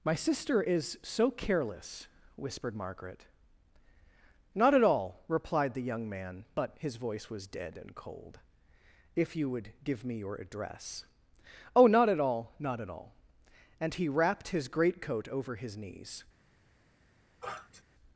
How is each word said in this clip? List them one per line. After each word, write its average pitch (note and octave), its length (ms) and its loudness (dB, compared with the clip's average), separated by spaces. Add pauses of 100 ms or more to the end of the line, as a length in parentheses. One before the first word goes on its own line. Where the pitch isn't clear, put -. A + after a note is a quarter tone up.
"My D#3+ 120 2
sister C4 480 0
is F3 400 0
so - 260 2
careless," C3 760 -4 (280)
whispered B2 400 -8
Margaret. F#2 520 -10 (1300)
"Not A#3+ 180 8
at C4 100 8
all," A#2+ 440 4
replied D3+ 480 0
the B2+ 120 -4
young A2+ 220 -4
man; F#2+ 360 -8 (100)
but C#3 240 -2
his C#3 160 -4
voice A2+ 340 -6
was G2+ 160 -10
dead F2+ 320 -10
and - 160 -16
cold. - 460 -14 (760)
"If E3+ 200 0
you D3+ 160 -2
would G#2+ 220 -8 (100)
give B2 200 -4
me A#2+ 140 -6
your G2+ 200 -6
address" - 680 -10 (680)
"Oh, B3+ 100 12
not A#3 240 8
at F3+ 100 2
all, B2 380 0
not B2+ 240 -4
at G2+ 80 -8
all;" - 240 -14 (640)
and E3 140 -2
he F3 160 0
wrapped E3 380 2
his D3+ 200 -4
greatcoat D#3 600 0
over C3 260 -6
his G#2 240 -10
knees. - 460 -12 (1900)